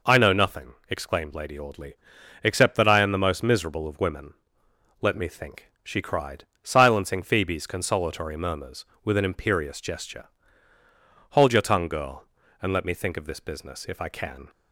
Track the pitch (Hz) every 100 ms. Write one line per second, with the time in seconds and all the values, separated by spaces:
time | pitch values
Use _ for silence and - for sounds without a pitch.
0 | - 127 107 95 95 - 64 - _ -
1 | - 87 76 78 76 73 73 76 71 -
2 | _ - - - 113 - 127 - 107 104
3 | 101 98 95 90 117 113 82 78 78 73
4 | 95 71 71 _ _ _ _ _ _ _
5 | 104 95 85 - 73 - _ _ - 104
6 | - 87 71 69 _ _ - 127 127 107
7 | 95 95 - 113 90 80 - 92 - 101
8 | 85 - 80 78 87 78 65 - - _
9 | 107 101 95 90 110 92 73 - - 80
10 | - - - _ _ _ _ _ _ _
11 | _ _ _ - 139 117 - 95 82 78
12 | 69 71 _ _ _ _ 95 92 82 87
13 | 95 82 76 76 - 73 76 - - -
14 | 80 - 80 67 69 _ _